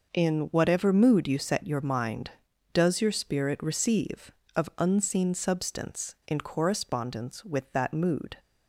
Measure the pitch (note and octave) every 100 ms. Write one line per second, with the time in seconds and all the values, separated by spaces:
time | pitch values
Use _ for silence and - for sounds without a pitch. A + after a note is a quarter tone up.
0 | _ - E3 D#3 D3 E3 D#3+ F3+ G3+ F#3+
1 | B3 G#3 D3 C3+ - - - C#3+ C#3 B2+
2 | A2+ A2+ - - _ _ _ E3+ F3 F3+
3 | G#3+ G3+ - C#3+ C#3 C#3+ D#3 - - G#3+
4 | - - - _ _ - D#3+ - F3 G3
5 | - F#3+ F3+ F3+ - F3+ - - - -
6 | - - - D3+ - - E3 G#3 - B2
7 | A#2 A#2 B2 - G#3 C#3+ - C#3 B2+ D#3
8 | F3 D3 - - _ _